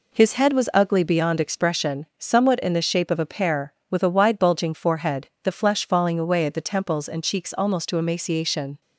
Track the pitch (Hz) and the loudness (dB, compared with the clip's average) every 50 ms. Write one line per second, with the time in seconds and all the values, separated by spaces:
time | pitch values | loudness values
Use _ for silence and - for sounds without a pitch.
0 | _ _ _ - 220 214 - - 269 285 285 262 247 - - 202 202 - 202 185 | _ _ _ 4 4 4 4 2 2 2 2 2 -2 2 2 2 2 4 2 0
1 | 175 156 170 165 160 170 165 160 151 - - _ 175 170 165 - - 147 139 139 | 2 2 2 2 2 0 0 -2 -2 -4 -2 _ -2 -2 0 -2 -4 -4 -4 -6
2 | 156 _ _ _ - - - 233 254 262 254 - - 180 170 170 165 - - 180 | -10 _ _ _ -6 0 2 4 4 4 2 2 0 0 0 0 -2 0 0 -2
3 | 175 - 160 160 160 - - - 202 170 156 143 139 143 _ _ _ _ 190 180 | 0 0 -2 -2 -2 -6 -4 -2 -2 0 0 -2 -4 -8 _ _ _ _ -2 0
4 | - 180 175 196 202 226 220 - 190 175 170 - 175 160 160 - - 170 160 156 | 0 2 4 4 4 4 4 4 2 2 2 2 -2 -4 -4 -2 -2 -2 -2 0
5 | 156 165 139 135 143 _ _ _ _ 196 - - - 202 208 - - _ 190 175 | -2 -4 -4 -4 -8 _ _ _ _ -6 -4 0 0 0 0 0 -2 _ 0 0
6 | 175 175 170 165 165 170 180 175 160 147 - 165 - - - 196 196 - 160 151 | 2 0 -2 -2 -2 0 0 0 0 -2 -4 -6 -8 -4 -6 -4 -2 -2 -4 -4
7 | 143 - - 165 - - - 190 - - - - 196 208 196 170 - - 185 165 | -4 -6 -8 -6 -4 -4 -4 -4 -6 -6 -6 -4 -2 -2 -2 -4 -4 -4 -4 -2
8 | 165 170 170 175 - - 165 160 160 - - 165 143 139 143 - _ _ _ | -2 -2 -4 -4 -4 -4 -2 -2 -2 -2 -4 -4 -6 -8 -10 -14 _ _ _